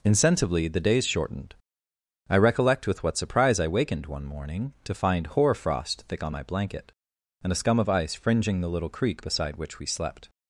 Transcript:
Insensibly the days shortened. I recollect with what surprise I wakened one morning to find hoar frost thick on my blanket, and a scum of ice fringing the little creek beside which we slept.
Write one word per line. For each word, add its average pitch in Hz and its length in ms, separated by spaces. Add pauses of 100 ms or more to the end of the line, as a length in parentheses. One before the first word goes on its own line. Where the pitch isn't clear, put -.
Insensibly 104 640
the 80 120
days 110 260
shortened. - 500 (720)
I 95 80
recollect 123 500
with 98 160
what 80 140
surprise 123 420
I 80 80
wakened 80 400
one 71 180
morning 73 480 (120)
to 98 100
find 90 320
hoar 143 260
frost - 540
thick - 160
on 78 100
my 73 120
blanket, - 480 (520)
and 90 80
a 87 40
scum 117 240
of 107 100
ice 90 260
fringing 107 460
the 87 80
little 82 200
creek 107 340
beside 73 360
which 78 220
we 73 80
slept. - 420 (220)